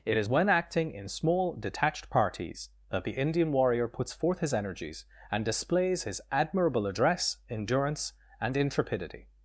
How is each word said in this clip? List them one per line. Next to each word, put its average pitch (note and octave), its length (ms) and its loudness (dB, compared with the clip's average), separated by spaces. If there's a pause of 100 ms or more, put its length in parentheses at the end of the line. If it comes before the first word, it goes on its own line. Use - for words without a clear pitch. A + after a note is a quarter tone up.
It A2 120 2
is G#2+ 140 2
when D3 200 4
acting E3+ 440 2
in G2+ 180 -10
small, F3 460 0
detached A2 540 -2
parties, F2+ 600 0 (220)
that F#2+ 120 -2
the A2+ 140 -4
Indian D#3+ 340 2
warrior B2 360 4
puts - 260 -4
forth F3+ 260 0
his C#3+ 140 0
energies, F#2 520 -4 (260)
and G#2+ 120 0
displays F3 600 0
his G2 180 -6 (100)
admirable D3 540 2
address, A#2 520 0 (120)
endurance, C3 640 -2 (260)
and A#2+ 160 -2
intrepidity. C#3 720 -2 (160)